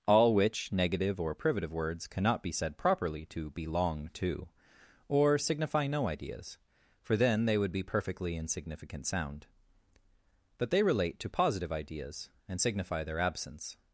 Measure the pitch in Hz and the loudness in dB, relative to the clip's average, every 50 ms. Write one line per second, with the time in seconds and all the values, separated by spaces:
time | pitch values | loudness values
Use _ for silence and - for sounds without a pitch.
0 | _ - 104 107 117 117 113 101 98 110 - - - - 104 92 90 87 90 85 | _ 8 8 8 8 8 6 6 4 4 2 -2 -6 -2 2 2 2 2 2 2
1 | 92 98 98 95 85 80 76 - - 156 135 101 85 78 80 82 80 80 85 85 | 0 0 0 -2 -2 -4 -4 -2 -2 0 0 0 -2 -2 -2 -2 -2 -2 -4 -6
2 | - - - 98 95 113 120 - - 90 78 - 87 78 73 - - 180 190 - | -10 -8 -4 0 2 2 2 0 -4 -6 -4 -2 -4 -4 -6 0 2 2 2 2
3 | 95 82 76 76 80 _ - 82 78 76 - 85 80 80 78 87 90 85 80 76 | 0 -4 -4 -6 -10 _ -8 -6 -6 -6 -6 -8 -6 -2 0 0 0 0 -2 -4
4 | 76 80 _ - 95 90 78 - - - _ _ _ _ - - - - _ _ | -8 -10 _ -2 -2 -2 -2 -2 -6 -12 _ _ _ _ -20 -20 -20 -20 _ _
5 | _ - 143 143 147 147 147 143 - - 160 147 156 143 - 151 143 139 147 151 | _ -2 2 2 4 4 4 2 2 -2 -2 -2 -2 -2 0 -2 0 0 -2 0
6 | 131 90 76 71 71 69 55 - - - - _ _ _ _ _ _ _ _ _ | 0 -2 -2 -4 -6 -8 -8 -10 -12 -14 -18 _ _ _ _ _ _ _ _ _
7 | _ - 113 101 123 123 110 107 117 113 107 104 101 95 85 95 95 - - 104 | _ 0 4 4 6 4 4 4 2 2 2 2 2 0 0 -4 -4 0 -2 -2
8 | - - 90 - 92 87 85 82 82 80 - - 73 82 78 - - - - 73 | -2 -2 -6 -4 -4 -4 -2 -4 -4 -4 -6 -6 -6 -8 -10 -10 -10 -12 -10 -8
9 | 65 - - 90 78 71 71 73 - _ _ _ _ _ _ _ _ _ _ _ | -6 -4 -2 -2 -2 -4 -8 -12 -14 _ _ _ _ _ _ _ _ _ _ _
10 | _ _ _ _ _ _ _ _ _ _ _ - 123 110 - 196 214 196 143 104 | _ _ _ _ _ _ _ _ _ _ _ -4 -2 2 2 2 4 4 4 4
11 | 90 85 - _ - 101 - - 180 165 110 92 87 76 80 78 76 - 80 76 | 2 0 -2 _ -8 -4 0 2 2 2 2 0 -2 -2 -2 -4 -4 -6 -8 -8
12 | 67 69 73 - - - _ _ _ - 92 87 - 120 104 101 90 - 87 80 | -8 -8 -10 -12 -14 -16 _ _ _ -8 -4 0 0 0 0 -2 -2 -2 -4 -4
13 | 78 78 80 80 90 90 85 - - - 71 80 - - - _ _ _ | -2 -4 -2 0 0 0 0 -4 -12 -12 -12 -14 -14 -16 -16 _ _ _